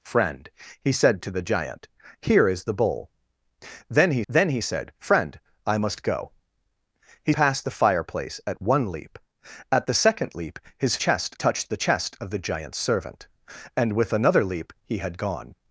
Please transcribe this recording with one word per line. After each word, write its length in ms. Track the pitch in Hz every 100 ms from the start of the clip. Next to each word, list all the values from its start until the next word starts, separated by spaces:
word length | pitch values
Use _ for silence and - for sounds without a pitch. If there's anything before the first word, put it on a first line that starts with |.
"Friend," 460 | - 120 92 67 76 _ - -
he 80 | 139
said 300 | 131 135 98
to 100 | -
the 120 | 92
Giant, 440 | 87 101 71 - - _ - -
"here 280 | - 214 104
is 140 | 92
the 100 | -
bowl." 380 | 104 110 60 - _ _ _ _ _ - - _
Then 260 | 117 180
he 100 | 131 104
then 240 | 135 185
he 100 | 127
said, 320 | - 76 58 _
"Friend, 400 | - 190 80 - _ _ -
I 140 | 107
must 240 | 104 -
go." 280 | - 73 - _ _ _ _ _ _ _ _ _
He 100 | -
past 340 | 147 143 135
the 60 | 127
fireplace 680 | - 110 90 80 85 67 -
at 160 | - 87
one 300 | 98 139 110
leap, 300 | 80 - - _ _ - - -
at 140 | 131 -
the 80 |
second 400 | 123 226 220 -
leap 240 | - 82 - - _
his 180 | 127 -
chest 380 | - 101 - -
touched 320 | 127 - -
the 80 | 143
chest 380 | - 120 - -
of 120 | 98
the 100 | 98
Giant's 380 | 87 80 76 -
servant, 480 | - 107 71 - - _ - - - -
and 140 | 117
with 200 | 107 113
another 320 | 107 127 175
leap 300 | 95 90 - -
he 140 | _ 107
had 220 | 95 87
gone. 340 | 104 78 58 - _